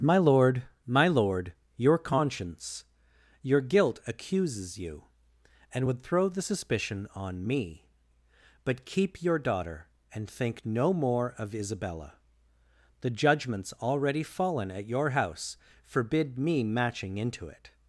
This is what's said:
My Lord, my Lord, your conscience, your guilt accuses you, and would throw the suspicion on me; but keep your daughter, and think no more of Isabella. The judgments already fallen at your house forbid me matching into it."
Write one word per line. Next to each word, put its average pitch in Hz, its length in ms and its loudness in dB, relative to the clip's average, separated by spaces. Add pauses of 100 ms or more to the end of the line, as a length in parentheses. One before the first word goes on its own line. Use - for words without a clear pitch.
My 165 140 6
Lord, 131 460 6 (240)
my 135 200 4
Lord, 98 460 2 (240)
your 147 220 6
conscience, 135 840 -2 (580)
your 135 180 4
guilt 135 460 2
accuses 113 720 -4
you, 78 240 -8 (680)
and 127 160 0
would 127 160 -2
throw 185 280 0
the 131 100 -6
suspicion 101 800 -4
on 95 340 -6
me; 107 400 -4 (800)
but 127 200 -4
keep - 380 -2
your 170 160 2
daughter, 87 480 -4 (240)
and 107 180 -8
think 117 360 -6
no 120 280 0
more 123 440 -2
of 107 180 -8
Isabella. 92 600 -8 (840)
The 127 100 -4
judgments 123 720 0
already 139 400 0
fallen 156 480 -2
at 98 160 -8
your 131 260 -2
house 110 440 -2 (300)
forbid 135 520 -2
me 143 280 0
matching 110 520 -2
into 110 300 -6
it." - 240 -20 (180)